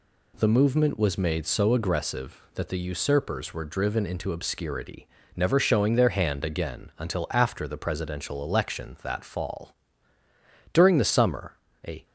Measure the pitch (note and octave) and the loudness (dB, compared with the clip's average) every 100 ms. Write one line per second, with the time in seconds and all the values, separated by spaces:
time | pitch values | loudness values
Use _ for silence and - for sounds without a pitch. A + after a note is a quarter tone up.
0 | _ _ _ - G#2+ A#2 C#3 C#3 D3+ - | _ _ _ 0 4 6 4 4 0 2
1 | G#2 G2 F2 D#2+ D#2 - G#2 B2 G2 D#2+ | 0 2 0 0 -2 0 2 2 2 0
2 | - C2 C2 - _ - F2+ F#2 F2+ F2+ | -2 -8 -10 -14 _ -8 -4 -4 -4 -4
3 | - C#3+ - C#2 - E2 D#2 F#2+ G2+ G#2+ | 0 0 0 -8 -8 -8 -6 0 0 0
4 | F#2 F2+ F#2+ E2+ - - D#2+ C2+ - - | -2 -4 -4 -4 -6 -6 -4 -6 -8 -16
5 | - _ _ - F#2 C3+ - A2 G#2+ A#2 | -20 _ _ -2 2 2 4 2 4 4
6 | B2 G2 D#2+ C#2+ D2+ D#2 D#2 A1+ G#1+ - | 4 4 0 0 -4 -2 -4 -6 -14 -10
7 | E2+ F2+ - A#2+ A#2+ - D2 D2 - D2+ | -6 -4 -2 0 0 0 -8 -6 -4 -4
8 | D2 D2 - C#2+ D2 G#2+ - - A#1 C2+ | -4 -6 -6 -6 0 0 -2 -8 -12 -12
9 | B1+ B1+ - - - - - _ _ _ | -8 -8 -8 -8 -6 -8 -14 _ _ _
10 | _ _ _ _ _ _ - D#3 F#3 E3+ | _ _ _ _ _ _ -2 6 6 6
11 | G#2+ - G#2+ B1+ - _ _ _ - D#2+ | 4 4 2 0 -10 _ _ _ -12 -12
12 | _ | _